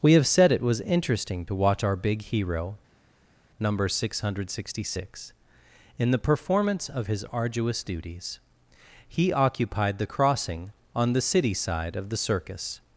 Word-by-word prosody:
We 155 Hz, +1 st, +8 dB
have 160 Hz, -4 st, +8 dB
said 180 Hz, +6 st, +8 dB
it -, -, +2 dB
was 120 Hz, -2 st, +1 dB
interesting 110 Hz, -, -1 dB
to 95 Hz, -, -6 dB
watch 100 Hz, +3 st, +2 dB
our 100 Hz, -2 st, +1 dB
big 105 Hz, +3 st, -1 dB
hero, 95 Hz, -3 st, -3 dB, 0.8 s
Number 105 Hz, -2 st, 0 dB
six 100 Hz, +4 st, -1 dB
hundred 100 Hz, -2 st, -4 dB
sixty -, -, -5 dB
six, -, -, -10 dB, 0.6 s
in 120 Hz, +1 st, +2 dB
the 130 Hz, -, +4 dB
performance 185 Hz, -, +1 dB
of 125 Hz, -7 st, -5 dB
his 105 Hz, -1 st, -2 dB
arduous 115 Hz, 0 st, -2 dB
duties. 85 Hz, -7 st, -8 dB, 0.7 s
He 180 Hz, +2 st, +1 dB
occupied 105 Hz, -7 st, +1 dB
the 105 Hz, -, -2 dB
crossing 105 Hz, -11 st, 0 dB, 0.2 s
on 120 Hz, 0 st, +2 dB
the 130 Hz, -, +3 dB
city 125 Hz, -, +3 dB
side 85 Hz, -2 st, -3 dB
of 100 Hz, +3 st, -7 dB
the 115 Hz, -, -2 dB
circus. -, -, -2 dB
110 Hz, 155 wpm, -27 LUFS, 95-130 Hz, 0.8 s, We